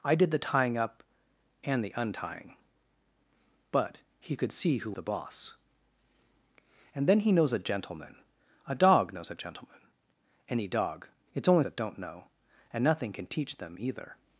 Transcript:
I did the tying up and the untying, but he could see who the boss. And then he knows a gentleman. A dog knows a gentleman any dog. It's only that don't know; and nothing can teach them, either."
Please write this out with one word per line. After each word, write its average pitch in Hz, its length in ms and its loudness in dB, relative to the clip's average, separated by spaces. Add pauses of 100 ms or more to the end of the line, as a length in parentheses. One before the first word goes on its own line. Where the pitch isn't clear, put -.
I 147 120 2
did 165 160 4
the 151 80 0
tying 127 380 0
up 113 260 -4 (600)
and 135 200 0
the 101 120 -6
untying, 95 600 -6 (1160)
but - 280 0 (200)
he - 160 -8
could 113 160 -4
see 143 280 0
who 110 120 -8
the 95 120 -10
boss. 90 520 -6 (1400)
And 139 120 0
then 208 140 6
he 214 120 4
knows 156 200 6
a 107 60 0
gentleman. 92 580 -6 (500)
A 139 80 -4
dog 135 380 6
knows 87 180 -10
a 87 40 -8
gentleman - 460 -14 (720)
any 117 160 -2
dog. 90 400 -2 (260)
It's 156 160 0
only 175 140 6
that 98 140 -2
don't 107 220 -6
know; 87 280 -12 (480)
and 120 100 -2
nothing 151 280 0
can 95 160 -10
teach - 300 -6
them, 85 200 -12
either." - 400 -10 (220)